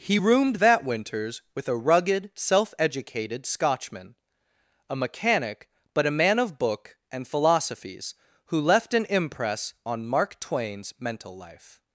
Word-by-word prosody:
He 200 +2 +3
roomed 240 +5 +4
that 225 0 +6
winters 110 -2 -5
with 135 - -7
a - - +1
rugged, 180 - +3
self 205 +2 +2
educated 130 -5 -3
Scotchman - - -2 0.7
a - - -4
mechanic, 130 - -1 0.2
but 150 -1 +2
a 145 - +2
man 175 +9 +4
of 225 - -1
book 105 - -4
and 130 -1 -8
philosophies, 150 - 0 0.3
who 160 - 0
left 200 +10 +3
an 225 -2 +3
impress 130 - -2
on 115 -1 -5
Mark 170 - 0
Twain's 100 -4 -6
mental 115 -6 -8
life. 85 -3 -20
150 Hz, 140 wpm, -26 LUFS, -, 0.7 s, that